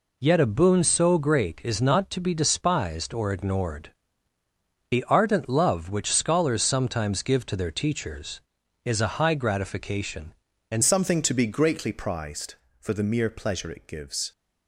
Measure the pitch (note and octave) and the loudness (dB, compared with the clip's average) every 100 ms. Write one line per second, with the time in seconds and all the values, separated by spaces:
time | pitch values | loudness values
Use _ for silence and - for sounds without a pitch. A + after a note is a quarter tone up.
0 | _ _ C3+ F3 B2+ G#2 F#3 F#3 E3 - | _ _ 2 4 4 6 6 6 4 4
1 | E3+ F3+ C#3+ D3+ F2+ - A#2+ G#2 C3 D#3+ | 4 4 2 2 0 -4 -6 0 4 4
2 | F#3+ F#3+ F3+ D#3+ D3+ - F3 F3 F2+ D#2+ | 2 -4 -2 0 0 0 0 0 -2 -6
3 | - A#2 G2+ G2 G2 F#2+ F2+ D2+ - _ | -6 -2 -2 0 0 0 -2 -6 -14 _
4 | _ _ _ _ _ _ _ _ _ B2 | _ _ _ _ _ _ _ _ _ -2
5 | - D3+ G#3+ G3 - C3 E3+ F2 E2 G#2 | 2 2 4 0 2 2 2 0 -4 -4
6 | - - - E3+ D#3+ A2 - C3 B2+ A#2+ | 0 0 2 0 2 0 0 0 0 0
7 | G#2 G2 - C3 - G2 F2 - D3+ D3 | -2 -2 0 -2 -2 -4 -4 -2 -4 -4
8 | - D2 D2 - _ _ _ _ A#2+ G#2+ | -8 -10 -12 -14 _ _ _ _ -4 -2
9 | G#2+ - D#3+ D#3 A#2+ G2 F#2+ G2+ - G2+ | -2 0 0 2 0 -2 -4 -6 -6 -6
10 | G2+ F2+ D#2 _ _ _ _ A2+ - F#3+ | -4 -10 -14 _ _ _ _ 0 2 2
11 | F#3 E3+ - B2+ A2+ G#2 D#3+ - A#2 - | 2 0 0 0 0 2 2 2 -6 -6
12 | G#2+ E2+ D2+ D2+ - - _ _ - G#2 | -6 -6 -8 -10 -12 -16 _ _ -6 -2
13 | G#2 A#2 A2+ - A2 F2+ E2 - - D#2+ | 0 0 -2 -2 -4 -4 -8 -14 -12 -12
14 | D2 - - _ _ _ | -8 -8 -8 _ _ _